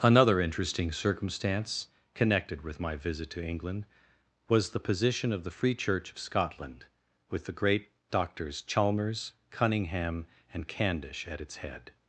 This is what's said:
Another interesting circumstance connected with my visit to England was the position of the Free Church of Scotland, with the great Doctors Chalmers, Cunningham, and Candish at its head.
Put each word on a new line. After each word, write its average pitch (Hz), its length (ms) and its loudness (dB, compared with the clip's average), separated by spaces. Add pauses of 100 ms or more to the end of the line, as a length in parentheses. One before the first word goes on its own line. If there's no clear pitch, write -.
Another 117 380 8
interesting 87 500 -2
circumstance 98 960 -2 (260)
connected 98 480 0
with 78 160 -8
my 80 160 -2
visit 80 360 -4
to 85 140 -6
England 85 400 -6 (640)
was 110 220 4
the - 80 -4
position 113 520 0
of 95 120 -2
the 87 80 -6
Free 127 240 0
Church 95 360 -2
of - 80 -18
Scotland, 76 680 -4 (440)
with 90 140 -4
the - 80 -8
great 101 380 0 (200)
Doctors 85 520 -4
Chalmers, 104 720 -2 (160)
Cunningham, 87 760 -2 (280)
and 82 160 -8
Candish 82 580 -4
at 78 140 -10
its - 160 -14
head. 67 340 -12 (160)